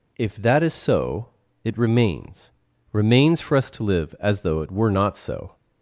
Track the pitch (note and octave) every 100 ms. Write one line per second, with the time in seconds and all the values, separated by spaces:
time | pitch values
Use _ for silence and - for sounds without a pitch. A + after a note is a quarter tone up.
0 | _ - A2 - A2+ C#3+ D#3+ - - G2
1 | B1+ E2 A#2+ _ _ _ A2+ G2+ A#2 A#2
2 | A2 C2+ G1+ - - _ _ _ _ G#2+
3 | G#2+ B2 D3+ E3 - C#3 - - G#2+ F2+
4 | D2+ - G#2 G2+ F2 D#2 D2+ F#2 A2 G2
5 | G2+ - - - - _ _ _